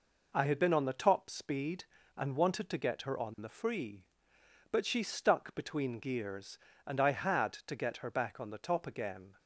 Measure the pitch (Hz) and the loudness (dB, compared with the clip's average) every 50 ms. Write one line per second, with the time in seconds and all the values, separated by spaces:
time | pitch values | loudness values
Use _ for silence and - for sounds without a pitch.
0 | _ _ _ _ _ _ - 165 139 143 147 135 180 180 170 151 139 131 131 - | _ _ _ _ _ _ 0 2 2 2 4 4 4 4 6 4 2 0 -2 4
1 | - 202 185 - _ - - - - - 147 135 139 151 180 180 - _ _ - | 6 6 6 6 _ -10 -12 -10 -6 -4 -4 -2 -2 -4 -6 -8 -12 _ _ -20
2 | _ _ _ - 135 139 131 139 170 185 180 - 180 _ - 139 135 127 - - | _ _ _ -4 -4 -2 2 4 4 4 4 0 -4 _ -4 0 0 -2 -2 -2
3 | - 139 135 - 120 107 110 - 104 110 - - - 226 240 202 131 104 104 92 | -4 -6 -4 -4 -4 -6 -6 -10 -10 -12 -10 -4 -4 -2 -2 -2 -6 -6 -8 -14
4 | _ _ _ _ _ _ _ _ _ _ - - _ _ - 440 - - - 240 | _ _ _ _ _ _ _ _ _ _ -20 -20 _ _ 0 0 0 0 -2 -2
5 | 214 - - - - 220 175 - - - _ - - - - 151 139 127 117 110 | -2 -2 -6 2 6 6 6 6 2 -10 _ -8 -8 -4 -2 -2 -2 -2 -4 -4
6 | - 135 127 120 104 101 98 101 101 - - _ - - - _ _ - 139 135 | -4 -2 -2 -2 -2 -4 -6 -8 -10 -14 -18 _ -20 -20 -20 _ _ -4 0 4
7 | 135 143 135 - - 185 185 143 113 104 - - - - 151 117 135 120 - - | 4 4 2 2 0 2 2 2 2 0 -2 -8 -10 -10 -6 -4 -4 -4 -4 -6
8 | - 120 - 131 120 107 - - 123 104 107 104 - - 175 165 - 160 - 131 | -10 -4 -2 -2 -2 -2 -4 -10 -10 -8 -10 -10 -2 0 0 0 0 -6 -6 -6
9 | 113 101 92 95 95 98 98 _ _ | -6 -6 -6 -8 -14 -20 -20 _ _